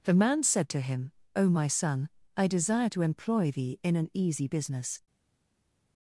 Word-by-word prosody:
The 185 - +4
man 245 +11 +5
said 200 - +4
to 150 -3 -2
him, 130 +1 -5 0.2
"O 195 -1 +4
my 155 -4 +2
son, 145 -1 0 0.3
I 195 -1 +4
desire 215 +7 +2
to 185 -3 -3
employ 165 +1 0
thee 130 -1 -5
in 170 -1 +2
an 160 +2 -2
easy 165 -8 -1
business." 135 -3 -4
165 Hz, 165 wpm, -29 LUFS, 140-195 Hz, 0.3 s, man